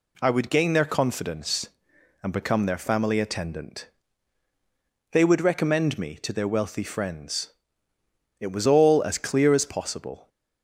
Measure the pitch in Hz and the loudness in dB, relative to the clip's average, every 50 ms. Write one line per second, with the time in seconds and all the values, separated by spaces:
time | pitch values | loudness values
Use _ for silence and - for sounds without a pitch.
0 | _ _ _ _ 123 127 120 127 120 - - 151 170 170 160 160 151 147 - - | _ _ _ _ 0 0 2 0 0 2 2 2 2 4 2 2 2 2 0 0
1 | 135 127 - - - 87 80 78 76 - - - - - _ _ _ _ _ _ | 0 0 -2 -4 -8 -8 -8 -8 -8 -6 -6 -6 -8 -12 _ _ _ _ _ _
2 | _ _ _ _ - 101 87 101 - - 117 110 104 95 90 87 - - 113 107 | _ _ _ _ -8 -4 -4 -4 -2 0 0 0 0 -2 -4 -4 -2 -2 0 0
3 | 110 110 110 107 107 - - 101 87 82 78 80 73 - - - - _ _ _ | 0 0 0 0 -2 -2 -4 -6 -6 -6 -8 -10 -12 -12 -14 -16 -18 _ _ _
4 | _ _ _ _ _ _ _ _ _ _ _ _ _ _ _ _ _ _ _ _ | _ _ _ _ _ _ _ _ _ _ _ _ _ _ _ _ _ _ _ _
5 | _ _ - 160 165 170 175 165 165 180 170 - 165 151 156 160 160 151 117 - | _ _ 2 4 6 6 4 4 4 0 2 2 0 2 2 2 2 0 -2 -2
6 | 90 73 78 - - - 107 107 104 101 110 110 107 98 - - 101 - - - | -8 -8 -10 -10 -10 -6 -4 -2 -2 0 0 0 -2 -2 -4 -8 -8 -6 -4 -4
7 | 101 92 85 76 73 71 - - - - _ _ _ _ _ _ _ _ _ _ | -4 -4 -6 -10 -10 -8 -8 -8 -8 -10 _ _ _ _ _ _ _ _ _ _
8 | _ _ _ _ _ _ _ _ 107 98 92 104 101 131 143 151 156 156 156 147 | _ _ _ _ _ _ _ _ -10 -6 -6 0 2 4 6 6 6 6 6 4
9 | - - - - - - - 135 139 147 143 139 - - - - - - - 139 | 2 -2 -6 -6 -6 -2 0 2 4 4 4 2 0 -4 -8 -8 -8 -8 -12 -10
10 | - - 67 - _ _ _ _ _ _ _ _ | -12 -14 -14 -14 _ _ _ _ _ _ _ _